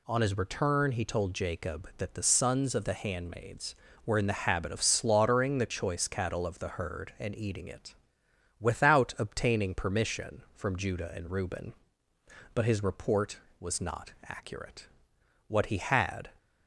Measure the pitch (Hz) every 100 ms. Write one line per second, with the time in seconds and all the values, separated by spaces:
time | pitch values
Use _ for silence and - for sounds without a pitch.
0 | - 117 107 101 92 - 147 143 143 117
1 | 110 113 98 92 92 82 92 80 - -
2 | 92 - - - 127 131 135 120 101 95
3 | 110 90 87 - 95 95 - - - -
4 | - 107 101 - - 87 82 - - -
5 | 117 107 110 123 131 139 113 - 107 87
6 | - - 90 87 87 87 90 - 85 -
7 | - - 110 101 104 92 - - - -
8 | _ _ _ _ _ _ 110 113 147 151
9 | 120 - 117 - 127 113 95 92 98 104
10 | 113 - - - - - 107 92 98 87
11 | 85 85 87 95 92 - - - _ _
12 | _ _ _ - - - 113 107 98 -
13 | - 104 104 - - _ 87 - 87 76
14 | - - - - - - - - - -
15 | _ _ _ _ _ 107 - 101 - 131
16 | 95 - - - _ _